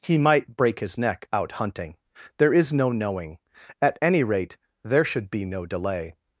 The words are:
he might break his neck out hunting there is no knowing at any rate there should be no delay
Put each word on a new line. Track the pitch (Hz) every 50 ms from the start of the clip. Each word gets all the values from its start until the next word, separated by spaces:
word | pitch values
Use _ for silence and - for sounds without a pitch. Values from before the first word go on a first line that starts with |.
| -
he | - 165
might | 151 143 151 151 143 - - 117
break | - 131 117 110 -
his | 107 95 -
neck | 117 120 113 98 - - _
out | - 104 87 - -
hunting | - 110 101 - - 90 78 - _ _ _ _ - - - _
there | - 147 151 131
is | 175 165 139 151
no | 139 131 127
knowing | 120 110 107 104 98 92 85 78 92 - _ _ _ - - - - _
at | 143 143 - -
any | - 170 185 165 131
rate | 107 107 95 90 90 - _ _ _ _ _ -
there | 110 127 151 160
should | - - 127 104 92
be | - 107 98
no | 92 95 95 87
delay | 85 98 87 90 98 95 87 82 85 - _ _ _ _ _